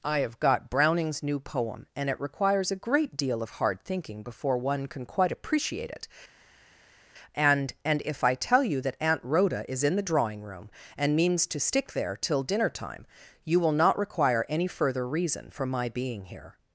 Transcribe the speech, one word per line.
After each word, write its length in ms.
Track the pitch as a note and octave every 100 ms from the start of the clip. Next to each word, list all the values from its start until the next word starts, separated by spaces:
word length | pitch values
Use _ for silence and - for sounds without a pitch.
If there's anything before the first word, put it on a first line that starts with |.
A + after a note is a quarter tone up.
I 160 | D3 D3+
have 200 | B2 A#2
got 300 | D3 B2 -
Browning's 520 | C3 D#3 E3+ D#3+ D3+
new 180 | D3 C#3+
poem, 460 | C#3 C#3+ A#2 - -
and 140 | - C#3
it 100 | B2+
requires 520 | C#3+ - G3 G3 F#3
a 40 |
great 400 | F#3+ A3+ C#4+ D4+
deal 280 | - C3+ A#2
of 80 | A2+
hard 320 | - A#2 F#2+
thinking 400 | - A#2 A2 G#2+
before 340 | A2+ - C#3+ B2+
one 300 | B2+ C#3 C3+
can 180 | C#3
quite 260 | A#2+ - F#3
appreciate 600 | - - D4+ - F#2+ -
it; 160 | - - - - _ _ _ - _ _ _ _ - -
and 380 | - D3 C#3 C3+ -
and 180 | D#3+ D3
if 200 | - -
I 100 | B2+
tell 300 | C3 - B3+
you 160 | B3+ C3+
that 160 | C3 -
Aunt 240 | D#3+ D#3+
Rhoda 420 | B2+ D#3 G3+ G#2 -
is 160 | B2+
in 100 | C#3+
the 80 | F#3+
drawing 400 | F#3+ D#3+ A2+ G#2+
room, 260 | G#2 F#2 G#2+ - - -
and 180 | C#3+
means 320 | D3+ F3 F3 -
to 140 | D3
stick 320 | - C4+ -
there 240 | - F#2 G2
till 260 | - C#3+
dinner 260 | C3 G#3 G#3+
time, 380 | - D2+ G1+ - - - _
you 160 | - F3
will 120 | E3
not 240 | D3+ E3+ -
require 480 | G3+ - C#3 A#2 A2+
any 180 | D#3 F3+
further 400 | - C#3+ B2+ B2
reason 440 | D#3 F3 - A1+
for 140 | -
my 240 | C3 B2+ B2
being 360 | B2 B2+ G#2+
here.' 320 | F#2 - D#2+ _ _